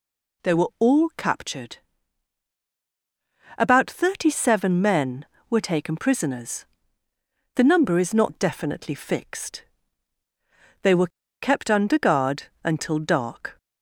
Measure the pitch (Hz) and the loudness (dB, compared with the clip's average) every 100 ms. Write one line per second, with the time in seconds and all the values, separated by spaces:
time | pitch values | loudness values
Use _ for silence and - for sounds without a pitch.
0 | _ _ _ _ 185 170 175 _ 233 294 | _ _ _ _ -2 0 0 _ 4 4
1 | 320 - 175 - - 143 120 - _ _ | 2 -2 -4 -4 -6 -12 -12 -18 _ _
2 | _ _ _ _ _ _ _ _ _ _ | _ _ _ _ _ _ _ _ _ _
3 | _ _ _ _ - - - 254 - - | _ _ _ _ -20 -4 2 2 2 -2
4 | 359 392 320 - - 214 190 180 208 175 | -2 0 -2 0 0 0 2 2 2 0
5 | 131 127 - _ _ 226 - 160 - 156 | -2 -6 -14 _ _ -4 -2 -4 -4 -4
6 | 262 262 147 123 117 - - _ _ _ | -2 -2 -4 -6 -10 -14 -14 _ _ _
7 | _ _ _ _ _ - 254 359 247 175 | _ _ _ _ _ 2 4 4 4 2
8 | 180 220 220 - 180 - 151 - - 143 | 2 0 0 0 -4 -2 -8 -6 -8 -10
9 | - 160 - - - - _ _ _ _ | -4 -6 -6 -14 -14 -16 _ _ _ _
10 | _ _ _ _ _ _ _ _ 196 180 | _ _ _ _ _ _ _ _ 2 2
11 | 175 _ _ _ - 262 - 208 202 302 | 2 _ _ _ -2 -2 2 0 2 2
12 | 208 147 131 143 - _ 165 160 - 156 | 2 2 0 -4 -10 _ -4 -2 -2 -4
13 | 151 156 117 - - - _ _ | 0 -2 -2 -10 -16 -18 _ _